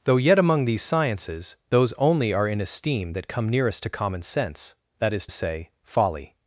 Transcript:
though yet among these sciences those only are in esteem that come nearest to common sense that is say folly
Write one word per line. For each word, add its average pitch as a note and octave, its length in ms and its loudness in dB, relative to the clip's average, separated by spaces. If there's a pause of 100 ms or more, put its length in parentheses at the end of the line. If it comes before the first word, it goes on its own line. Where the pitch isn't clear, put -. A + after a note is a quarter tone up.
though B2+ 120 4
yet D#3+ 220 6
among D#3+ 260 2
these A#2 160 0
sciences G#2 760 -2 (120)
those B2 240 4
only C#3 400 2
are G#2 140 2
in G#2 140 -2
esteem G2 520 -2
that F#2 140 -6
come A2+ 220 -4
nearest B2 340 0
to - 60 -6
common F#2+ 340 -4
sense - 520 -4 (240)
that G#2+ 140 0
is G2+ 180 -4
say E2 400 -2 (120)
folly E2 520 -2 (120)